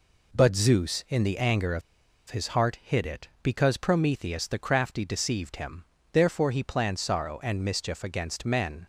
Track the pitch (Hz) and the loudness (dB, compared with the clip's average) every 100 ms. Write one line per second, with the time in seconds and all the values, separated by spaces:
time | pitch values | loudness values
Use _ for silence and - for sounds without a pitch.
0 | _ _ _ - 127 98 110 107 85 - | _ _ _ 4 4 6 6 6 4 -6
1 | - 131 98 92 123 110 92 85 - _ | -4 0 0 2 2 2 0 -4 -6 _
2 | _ _ - 110 - 120 117 - - 131 | _ _ -10 -8 -2 0 0 -2 -2 -2
3 | 80 78 - _ 135 - 139 123 - 175 | -2 -8 -14 _ -4 2 2 2 0 2
4 | 156 131 87 82 - 110 - 135 127 - | 2 0 -4 -6 -4 -6 0 0 0 -4
5 | 101 98 - 110 85 - - 82 - _ | -4 -4 -2 -4 -6 -10 -10 -12 -18 _
6 | _ 156 170 - 147 131 127 131 110 95 | _ 2 2 2 0 0 -2 -2 0 -2
7 | - 90 78 76 123 98 98 92 - 80 | -2 -2 -2 -6 -4 -2 -2 -2 -6 -8
8 | 101 90 82 - 117 123 87 80 | -6 -6 -6 -6 -2 -2 -2 -6